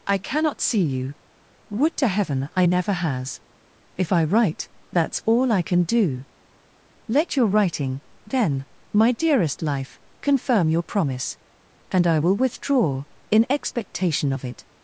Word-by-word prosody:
I 200 0 +3
cannot 300 - -2
see 215 -5 +2
you! 135 -3 -2 0.5
Would 285 +11 0
to 270 - +3
Heaven 150 -10 -1
I 185 -1 +4
never 180 +3 +2
has! 145 -7 -3 0.5
If 185 -3 -2
I 170 -2 +4
write, 195 +1 +1 0.2
that's 170 -2 0
all 235 +3 +3
I 200 -5 +3
can 175 +1 +2
do. 170 - 0 0.8
Let 290 +10 +1
your 250 -5 +4
writing 165 -10 0 0.2
then, 190 - 0 0.3
my 220 +3 +5
dearest 245 - +1
life, 140 -4 -4 0.2
confirm 250 - +2
your 165 +2 +1
promise: 140 -9 -2 0.5
and 180 -2 +3
I 165 -2 +3
will 175 +6 +3
withdraw 230 - 0 0.3
in 220 +2 +5
expectation 185 - -1
of 135 0 -4
it. 125 -1 -8
180 Hz, 145 wpm, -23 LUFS, 150-230 Hz, 0.8 s, my